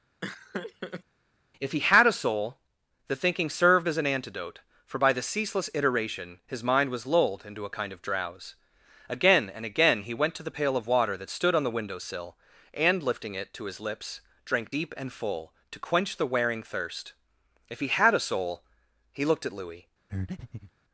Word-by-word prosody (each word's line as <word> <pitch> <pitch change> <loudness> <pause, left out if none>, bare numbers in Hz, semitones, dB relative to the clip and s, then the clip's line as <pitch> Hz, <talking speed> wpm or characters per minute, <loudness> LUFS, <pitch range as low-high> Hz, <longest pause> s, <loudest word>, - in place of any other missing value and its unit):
"If 135 0 -5
he 150 - -1
had 200 +10 +9
a 235 - +7
soul!" 110 - -2 0.5
The 135 - -2
thinking 175 0 0
served 175 +1 +6
as 160 - 0
an 160 -3 -1
antidote, 135 -2 -4 0.3
for 135 - -7
by 135 0 +5
the 125 - -4
ceaseless 200 +4 -1
iteration 110 -10 -1
his 130 -4 -8
mind 130 +2 +3
was 125 -1 -6
lulled 135 - +2
into 105 0 -11
a 100 - -8
kind 100 -3 -5
of 90 - -18
drowse. - - -5 0.5
Again 125 - +5
and 110 +3 -12
again 115 0 +4
he 120 +3 -7
went 150 +6 0
to 160 - -9
the 160 - -7
pail 140 -4 -1
of 120 -2 -3
water 120 -5 +2
that 95 0 -11
stood 175 0 +1
on 160 - +4
the 120 -3 -3
window 105 -5 -5
sill, - - -8 0.4
and 175 +2 +3
lifting 105 -5 -4
it 95 +1 -8
to - - -10
his - - -8
lips, - - -7 0.2
drank 115 - -2
deep 150 +3 -4
and 135 -2 -8
full, 80 -8 -7 0.2
to - - -12
quench 175 +3 0
the - - -1
wearing 120 -3 0
thirst. - - -7 0.5
"If - - -12
he - - -2
had - - +6
a - - +2
soul!" 85 -2 -2 0.5
He 140 - -3
looked 160 -1 +1
at - - -5
Louis 85 -3 -12
130 Hz, 185 wpm, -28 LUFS, 105-160 Hz, 0.5 s, had